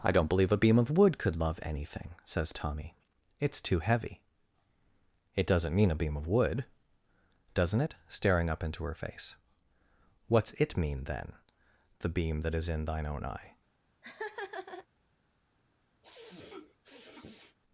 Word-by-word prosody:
"I - - +4
don't 80 - +4
believe 95 +2 +3
a 105 - +6
beam 110 +3 +7
of 125 +7 +2
wood 195 -6 +7
could 100 -5 0
love 80 0 -2
anything," 80 +4 -8
says - - +2
Tommy; 75 +2 -6 0.4
"it's - - +2
too 90 - +1
heavy." 115 +4 -1 1.1
"It - - +1
doesn't 85 -2 +2
mean 105 -2 +5
a 80 - -3
beam 75 -3 -2
of 75 - -8
wood." 115 +9 +1 0.9
"Doesn't 95 +6 +2
it?" 155 - -2
staring 90 -5 +2
up 80 +2 -4
into 80 -1 -6
her - - -5
face. - - -5 0.9
"What's 115 -2 +4
it 150 +1 0
mean, 70 -6 -2
then - - -8 0.7
'The - - -3
beam 80 -3 -2
that 80 0 -2
is 80 +1 0
in 80 -1 -3
thine 80 -1 -4
own 75 -1 -6
eye?'" - - -11
85 Hz, 140 wpm, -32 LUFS, 80-105 Hz, 1.1 s, beam